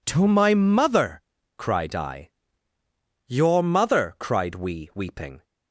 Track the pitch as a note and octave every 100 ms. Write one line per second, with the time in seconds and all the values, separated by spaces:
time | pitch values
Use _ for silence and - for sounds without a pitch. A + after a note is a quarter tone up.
0 | - D#3 G3+ G3+ G#3 G#3 G3 G#3 D4+ A3+
1 | G#2 - _ _ _ - - F#2 D#2+ F#2
2 | C#2+ C2+ D2 _ _ _ _ _ _ _
3 | _ _ _ B2 E3 F3 F3 F3+ A3+ G3
4 | F2+ - - G#2+ F2+ F2+ F2+ E2 D#2 G2
5 | F#2 - C#2+ C2+ _ _ _